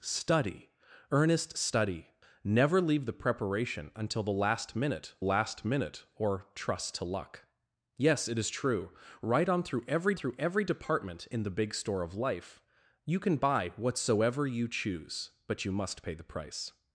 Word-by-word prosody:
"Study, -, -, +1 dB, 0.4 s
earnest 160 Hz, +3 st, +4 dB
study. 100 Hz, -, +1 dB, 0.4 s
Never 135 Hz, -, +6 dB
leave 150 Hz, -5 st, +2 dB
the 115 Hz, -, -3 dB
preparation 120 Hz, 0 st, -1 dB
until 110 Hz, 0 st, -2 dB
the 105 Hz, -, -1 dB
last 100 Hz, +3 st, +1 dB
minute -, -, -2 dB
last 100 Hz, +3 st, +1 dB
minute -, -, -1 dB
or 100 Hz, -3 st, -1 dB
trust -, -, -3 dB
to -, -, -4 dB
luck." -, -, -7 dB, 0.5 s
Yes, 150 Hz, -2 st, +4 dB
it 115 Hz, 0 st, -2 dB
is 110 Hz, -, +1 dB
true, -, -, -1 dB, 0.3 s
right 125 Hz, +11 st, +3 dB
on 180 Hz, -1 st, +3 dB
through 130 Hz, -9 st, -3 dB
every 170 Hz, +9 st, +3 dB
through 135 Hz, -9 st, -4 dB
every 175 Hz, +9 st, +2 dB
department 155 Hz, -, -2 dB
in 115 Hz, -3 st, -3 dB
the 100 Hz, -3 st, -5 dB
big 110 Hz, -1 st, 0 dB
store 95 Hz, -4 st, -1 dB
of 85 Hz, +1 st, -6 dB
Life, 110 Hz, -4 st, -3 dB, 0.5 s
you 175 Hz, +5 st, +1 dB
can 185 Hz, -7 st, +2 dB
buy 140 Hz, -10 st, +3 dB
whatsoever 125 Hz, +3 st, +2 dB
you 120 Hz, -2 st, -1 dB
choose, 95 Hz, -9 st, -4 dB, 0.2 s
but -, -, -2 dB
you 100 Hz, -, -2 dB
must 100 Hz, -1 st, -3 dB
pay -, -, -5 dB
the -, -, -13 dB
price. -, -, -7 dB
120 Hz, 165 wpm, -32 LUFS, 105-150 Hz, 0.5 s, Never